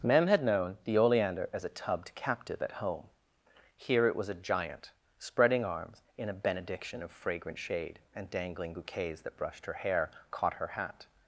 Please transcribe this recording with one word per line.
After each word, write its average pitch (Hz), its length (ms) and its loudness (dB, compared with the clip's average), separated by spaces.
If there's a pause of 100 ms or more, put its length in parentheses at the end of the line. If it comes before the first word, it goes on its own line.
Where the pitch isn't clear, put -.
Mem 143 220 8
had 185 180 4
known 95 420 2
the 110 120 2
oleander 107 560 4
as 95 100 -4
a 90 60 -6
tubbed - 460 -6
captive - 480 -4
at - 80 -4
home. 85 340 -6 (720)
Here 117 300 4
it 107 80 2
was 101 140 -2
a 101 40 -4
giant, 90 560 -4 (300)
spreading 123 440 4
arms 85 380 -6 (160)
in 113 100 -4
a 104 60 -4
benediction 92 720 -4
of 85 80 -12
fragrant 85 480 -6
shade 82 400 -6 (160)
and 101 160 -10
dangling 90 420 -6
bouquets 82 520 -6
that - 120 -10
brushed - 300 -8
her 85 80 -8
hair 90 360 0 (220)
caught - 220 -2
her 85 140 -8
hat. - 380 -10 (240)